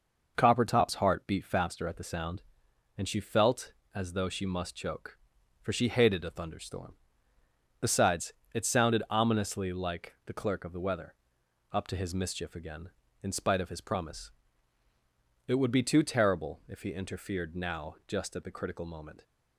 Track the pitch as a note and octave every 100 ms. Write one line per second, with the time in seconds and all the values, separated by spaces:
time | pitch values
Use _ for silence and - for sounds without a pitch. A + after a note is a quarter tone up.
0 | _ _ _ - A#2 A#2+ A2+ A#2+ - -
1 | G2 F2+ - G2 - F#2+ E2+ - E2+ -
2 | - E2+ E2 E2+ - _ _ _ _ -
3 | G2 G#2+ - A2+ A2 B2+ - _ _ G2+
4 | F2+ F#2 F#2 - F#2+ F2+ F2+ - F2 D#2
5 | - _ _ _ _ _ - - A#2+ B2+
6 | A#2 F#2+ E2 - E2 D2+ - F#2+ - -
7 | _ _ _ _ _ _ _ _ A#2+ -
8 | G#2 E2+ - _ _ A#2 - B2+ A#2 A2+
9 | - A2 A2+ A2 G2+ - F#2 F2+ F2+ E2+
10 | - _ - - G#2+ F#2 F2 F2 F#2+ F2
11 | - _ _ _ _ _ _ G2+ - F2+
12 | F2+ F#2 F2+ - E2 F2 D#2+ D#2 E2+ _
13 | _ _ G2 - - F#2+ F2 E2+ - G2+
14 | D#2+ - - _ _ _ _ _ _ _
15 | _ _ _ _ - C3 B2+ B2+ - D3
16 | D#3 B2 G#2 F2+ D#2 D2+ - F#2+ G#2 E2+
17 | F#2 F2+ - F#2+ E2+ F2+ F2 E2 D#2 -
18 | _ G2+ - F#2 F#2 - F#2 F2+ E2+ D#2+
19 | D#2 - _ _ _